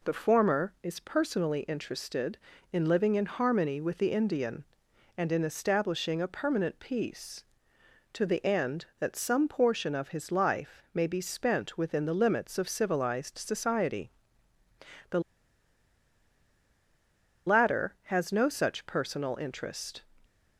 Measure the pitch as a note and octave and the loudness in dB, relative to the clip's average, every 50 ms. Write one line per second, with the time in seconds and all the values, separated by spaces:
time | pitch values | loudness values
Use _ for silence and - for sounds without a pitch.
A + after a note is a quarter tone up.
0 | _ E3+ D3+ - - G#3+ A3+ A#3 G#3+ F#3+ C#3+ C#3 E3+ G3+ _ _ - F3 - - | _ -2 -4 0 4 4 6 6 6 6 4 2 0 -2 _ _ -8 -8 -8 -8
1 | _ - - D#4 D#4+ - - G3+ E3+ D#3 D3+ D3 - - D#3 C#3+ - - B2+ - | _ -2 0 0 0 2 0 0 0 0 0 -2 -2 -4 -6 -6 -6 -8 -8 -8
2 | - - - C#3 A#2+ D#3 A3 _ - - - - _ _ - F3 D#3+ D#3 E3+ F3 | -8 -4 -4 -2 -2 -2 -6 _ -18 -20 -20 -20 _ _ 0 0 4 4 4 4
3 | G#3+ G#3+ G#3 G3+ G3+ G3+ - - B3 B3 B3 G#3 E3 D3 C#3 D3 D#3 E3+ F3 - | 4 4 2 2 0 -2 -2 0 0 2 4 2 2 0 -2 -2 -4 -4 -2 0
4 | G3+ - - G#3+ A3 G3+ F3 C#3+ B2+ A2+ A#2 - C#3+ _ _ _ _ _ _ _ | 0 0 2 2 0 0 0 0 -2 -2 -4 -8 -14 _ _ _ _ _ _ _
5 | _ _ _ - F3 D#3+ E3 E3 D#3+ D#3 - - - G#3 G3 G#3 G#3 G3 E3 - | _ _ _ -4 -2 0 2 2 0 0 -2 -2 0 2 2 2 2 0 -2 -2
6 | - E3+ D#3+ E3 F3 F3+ - - - C#4+ C#4+ G#3 F#3 D#3+ - _ - - - A#3 | -2 -2 -2 -2 -2 -4 -4 -4 -2 0 2 2 0 0 -2 _ -8 -4 -2 -2
7 | E3+ - - - - - - - _ _ _ _ _ _ _ _ _ - _ _ | -2 -4 -6 -12 -14 -14 -16 -16 _ _ _ _ _ _ _ _ _ -20 _ _
8 | _ _ - - A3 F3 F#3 - - G3 G3+ F3+ C#3 B2 C#3 E3+ - _ _ _ | _ _ -4 -4 0 0 0 2 2 2 2 2 2 0 -2 -4 -8 _ _ _
9 | D3+ - - - - - A#3+ C4+ D#4 D4 - - B3 A#3 A3+ - - D#3 C#3+ C#3 | -4 -4 -2 -4 -2 0 2 2 2 0 2 4 4 4 4 0 -2 -2 -2 -2
10 | C#3 - - D#3 - - F3 F#3 G3 D#3+ G2+ - D3 - - - _ _ _ F3 | -4 -4 -6 -8 -4 -2 0 2 4 2 2 0 -4 -12 -20 -20 _ _ _ -2
11 | E3+ E3 F3+ F#3 F#3 - - - - B3 G#3+ C#3+ G#2 - - - E3 D#3+ - D3+ | 0 0 0 -4 -4 -6 -8 -2 0 0 0 0 -2 -4 -4 -4 -4 -2 0 -2
12 | D3+ D3+ E3 F#3 A#3 A#3 D#3+ A#2 F2+ - - - F#3 - - - A3+ F#3+ E3+ C#3 | 0 0 2 2 2 2 2 0 -2 -4 -4 -4 -4 -4 -2 -2 0 0 2 0
13 | B2+ B2 A#2+ B2+ C#3+ - _ - - - A3 - - A#3 A#3 A3+ F#3 C#3 - G#2 | 0 0 -2 -4 -6 -10 _ -12 -6 -6 -6 -2 -2 0 0 2 0 0 -2 -4
14 | D#2+ - _ _ _ _ _ _ _ _ _ _ _ _ _ _ - - - - | -8 -10 _ _ _ _ _ _ _ _ _ _ _ _ _ _ -20 -20 -20 -20
15 | - _ - F3 E3 _ _ _ _ _ _ _ _ _ _ _ _ _ _ _ | -12 _ -2 -2 -2 _ _ _ _ _ _ _ _ _ _ _ _ _ _ _
16 | _ _ _ _ _ _ _ _ _ _ _ _ _ _ _ _ _ _ _ _ | _ _ _ _ _ _ _ _ _ _ _ _ _ _ _ _ _ _ _ _
17 | _ _ _ _ _ _ _ _ _ F3+ G3+ A3+ A#3+ G#3 C3 A2 - F#3 - _ | _ _ _ _ _ _ _ _ _ 4 6 6 6 6 2 0 -2 -4 -8 _
18 | _ - G3 F3+ E3+ - G3 G#3 B3 C#4+ C#4+ - D#3+ A#2 - - - - - E3 | _ 0 0 0 0 0 0 2 2 2 2 0 0 0 0 -4 -14 -4 -2 -2
19 | C3 - - C#3+ C#3+ C3 B2 - D#3 C3 B2+ - - - - - - - - - | -2 -2 -4 -4 -4 -4 -4 -4 -6 -8 -6 -8 -10 -8 -8 -10 -12 -12 -14 -16
20 | - _ - - - _ _ _ _ _ _ | -20 _ -20 -20 -20 _ _ _ _ _ _